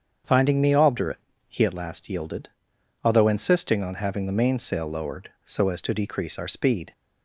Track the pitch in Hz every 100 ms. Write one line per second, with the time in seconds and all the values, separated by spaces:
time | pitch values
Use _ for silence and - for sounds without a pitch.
0 | _ _ - 131 135 139 143 143 151 123
1 | 85 - _ _ _ - 107 87 87 -
2 | - 92 80 87 - _ _ _ _ _
3 | 117 113 107 107 - 180 - 107 92 92
4 | 101 101 95 98 123 131 - 85 80 78
5 | 76 71 - _ - - 95 90 - 107
6 | 101 - 82 - 90 - 135 104 82 _
7 | _ _